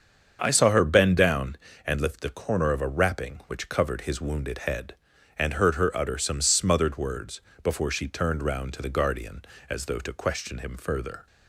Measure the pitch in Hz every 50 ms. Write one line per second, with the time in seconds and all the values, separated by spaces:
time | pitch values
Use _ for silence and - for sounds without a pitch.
0 | _ _ _ _ _ _ _ - - 110 - - 127 107 107 107 87 78 82 104
1 | 95 95 92 85 95 87 78 69 67 65 67 - - - - - _ - 73 71
2 | 73 73 - - - 71 - - - - 110 92 80 76 73 67 69 67 69 78
3 | 92 90 92 - 65 60 71 - - _ 62 - - - - - 85 71 62 60
4 | - 92 87 - 82 73 76 73 69 71 69 - - - 67 60 - - - _
5 | _ _ _ _ _ _ _ - 76 76 80 82 101 87 73 80 90 - - -
6 | 76 73 - - - - 76 69 - - - - - 92 85 80 82 78 - -
7 | 71 67 64 58 53 - - - _ - - - - 87 82 - 80 69 - -
8 | - 69 - - 87 82 80 73 71 73 67 65 67 65 62 - 69 67 67 76
9 | 71 69 65 60 55 50 50 - - - - - - - - - 67 - 62 60
10 | - - - - - - 78 - - - 73 64 67 64 64 62 - - 76 67
11 | 62 - - - - _ _ _ _